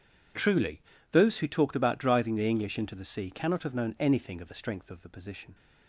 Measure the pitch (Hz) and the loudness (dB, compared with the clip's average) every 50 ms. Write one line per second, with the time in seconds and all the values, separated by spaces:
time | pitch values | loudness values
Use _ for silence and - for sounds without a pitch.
0 | _ _ _ _ _ _ _ - - 208 196 165 104 80 76 - _ - - - | _ _ _ _ _ _ _ 0 2 2 4 4 2 0 -4 -10 _ -20 -20 -20
1 | _ _ - 165 202 226 - - 160 147 - - 147 - - 139 131 120 117 - | _ _ 6 6 6 6 4 -2 -4 -4 2 0 0 2 2 0 0 0 0 0
2 | - 131 123 123 113 113 110 107 107 110 113 110 104 101 - - 110 101 104 95 | 2 4 4 4 4 0 0 0 2 2 2 0 0 -4 -4 -4 -4 -6 -6 -12
3 | 95 - - 110 98 92 - - - 160 180 170 - 151 127 123 117 113 110 - | -12 -10 -8 -8 -8 -8 -8 -4 -2 -2 -2 -2 -4 -4 -4 -2 -2 -4 -2 0
4 | 143 139 139 113 - - 90 87 87 - - - - 123 104 90 - - 95 87 | 2 2 2 2 0 -6 -12 -12 -12 -14 -14 -8 -6 -6 -6 -6 -8 -12 -16 -16
5 | - 87 - 95 87 101 95 - - - 98 _ _ _ _ _ _ | -16 -16 -16 -12 -12 -12 -12 -12 -14 -18 -20 _ _ _ _ _ _